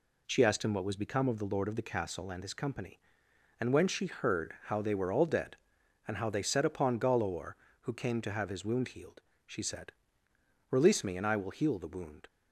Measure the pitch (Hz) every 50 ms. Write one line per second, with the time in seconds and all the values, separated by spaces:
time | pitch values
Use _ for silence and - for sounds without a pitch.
0 | _ _ _ _ _ - - - 123 107 104 - - 113 104 98 92 101 98 98
1 | 104 - - 135 131 131 113 107 107 98 101 98 98 104 110 113 107 - - 92
2 | 85 - - - 90 95 90 90 95 101 - - 151 143 127 - 95 92 - _
3 | _ _ _ _ _ _ _ _ _ _ _ _ 110 120 131 147 180 185 - -
4 | 202 170 - - - 123 95 82 80 - - - - - 107 107 104 107 104 95
5 | 95 90 98 131 170 160 131 95 69 - - _ _ _ _ _ _ _ _ _
6 | _ - 107 92 117 110 101 101 95 - - 139 131 - - - 147 127 120 107
7 | 123 127 127 120 107 98 90 80 73 85 - _ - - _ _ _ - 117 -
8 | - 123 117 117 110 110 101 107 101 92 98 90 95 104 117 127 123 - - -
9 | 85 - - - _ _ _ _ _ - - - 101 - - 85 87 - _ _
10 | _ _ _ _ _ _ _ _ _ _ _ _ _ _ - 131 147 202 214 -
11 | - 101 90 90 98 107 110 107 92 98 - - 151 156 123 92 87 78 87 92
12 | 87 76 73 78 - - _ _ _ _